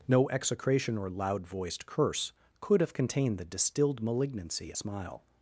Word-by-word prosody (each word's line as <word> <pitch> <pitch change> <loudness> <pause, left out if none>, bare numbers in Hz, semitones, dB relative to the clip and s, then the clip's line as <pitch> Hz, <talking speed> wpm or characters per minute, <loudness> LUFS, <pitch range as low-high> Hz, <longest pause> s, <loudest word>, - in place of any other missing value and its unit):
No 130 +1 +6
execration 130 -1 +1
or 95 -2 -4
loud 95 0 -3
voiced 95 -2 -6
curse - - 0 0.3
could 205 -3 +5
have 165 - +1
contained 130 -4 +1
the 90 - -9
distilled 130 - +2
malignancy 115 - -2
smile. 100 -4 -6
115 Hz, 145 wpm, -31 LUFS, 95-135 Hz, 0.3 s, No